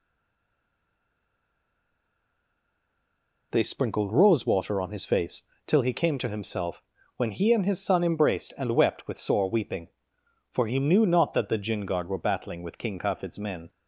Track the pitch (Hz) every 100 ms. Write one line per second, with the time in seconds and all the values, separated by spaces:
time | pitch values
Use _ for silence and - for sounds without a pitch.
0 | _ _ _ _ _ _ _ _ _ _
1 | _ _ _ _ _ _ _ _ _ _
2 | _ _ _ _ _ _ _ _ _ _
3 | _ _ _ _ _ 120 - - 123 107
4 | 101 113 208 160 - 98 - 101 90 101
5 | - 101 87 - _ _ - 151 123 120
6 | 170 143 117 104 98 101 87 - _ _
7 | _ - 117 107 214 233 185 190 - 180
8 | 175 156 143 92 - - 123 123 117 -
9 | - 101 - 113 95 110 104 95 85 _
10 | _ _ _ _ _ - 110 131 139 196
11 | 208 170 151 127 113 110 98 107 98 92
12 | 87 95 107 98 - 85 85 - 117 95
13 | 104 92 92 - 101 87 82 _